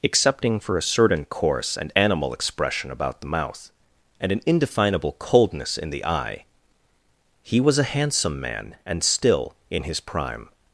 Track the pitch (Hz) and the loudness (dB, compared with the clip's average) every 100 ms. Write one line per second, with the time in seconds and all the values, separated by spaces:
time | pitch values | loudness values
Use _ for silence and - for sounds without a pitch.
0 | - - 139 - 120 107 - 90 - - | 2 2 2 2 0 0 -2 -2 0 4
1 | 113 85 73 - 80 65 - - 76 98 | 4 4 -2 -2 0 0 -4 -6 -2 2
2 | 104 85 67 62 - - 71 - 65 67 | 4 2 -2 -4 -8 -4 -4 -4 -8 -6
3 | 69 - 71 80 71 - - _ _ _ | -6 -6 -4 -4 -4 -8 -20 _ _ _
4 | _ _ 95 101 - 170 143 - 104 90 | _ _ -2 0 2 2 2 2 2 2
5 | 76 - - 123 107 73 - - 82 71 | -2 -6 4 4 4 0 -6 -6 -6 -6
6 | - 80 55 50 _ _ _ _ _ _ | -2 -2 -4 -10 _ _ _ _ _ _
7 | _ _ _ _ - 117 139 143 135 143 | _ _ _ _ 0 4 4 4 0 0
8 | 147 - - 69 64 53 52 - - 87 | 0 0 -2 -4 -6 -8 -10 -16 -6 -2
9 | - - 131 78 60 _ _ 85 73 78 | 0 2 2 2 0 _ _ -6 -4 -8
10 | - 85 65 57 55 _ _ | -6 -6 -6 -8 -14 _ _